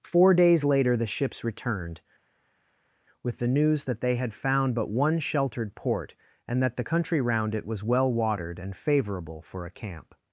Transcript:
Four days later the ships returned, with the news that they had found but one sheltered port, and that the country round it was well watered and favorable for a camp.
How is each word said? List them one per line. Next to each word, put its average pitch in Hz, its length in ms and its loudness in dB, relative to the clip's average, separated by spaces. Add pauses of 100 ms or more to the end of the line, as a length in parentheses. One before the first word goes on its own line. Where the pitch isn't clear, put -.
Four 185 300 6
days 175 300 6
later 135 340 4
the 113 80 0
ships - 380 -4
returned, 98 580 -4 (1200)
with 120 160 -4
the 120 80 0
news 147 380 2
that 120 160 -4
they 123 160 0
had 120 160 -4
found 135 420 0
but 113 140 -2
one 147 300 0
sheltered 131 560 -2
port, 101 400 -4 (320)
and 127 140 0
that 127 160 0
the 123 60 -4
country 160 400 0
round 113 340 0
it 104 120 -4
was 104 180 -4
well 127 260 2
watered 104 480 -2
and 95 160 -8
favorable 95 680 -2
for 87 240 -10
a 85 40 -10
camp. 87 440 -12 (180)